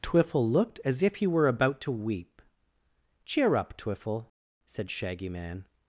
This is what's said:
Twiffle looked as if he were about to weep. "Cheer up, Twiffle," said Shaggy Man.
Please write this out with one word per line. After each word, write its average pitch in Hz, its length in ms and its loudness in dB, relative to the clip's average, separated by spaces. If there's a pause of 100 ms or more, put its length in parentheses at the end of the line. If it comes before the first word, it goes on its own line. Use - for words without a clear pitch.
Twiffle 160 480 2
looked 180 340 2
as 135 200 0
if 196 140 2
he 208 100 -2
were 165 220 4
about 131 340 2
to 143 100 -4
weep. 107 500 -6 (800)
"Cheer 233 320 2
up, 98 200 -2
Twiffle," 110 500 -6 (400)
said 98 240 -8
Shaggy 92 380 -6
Man. 90 380 -8 (220)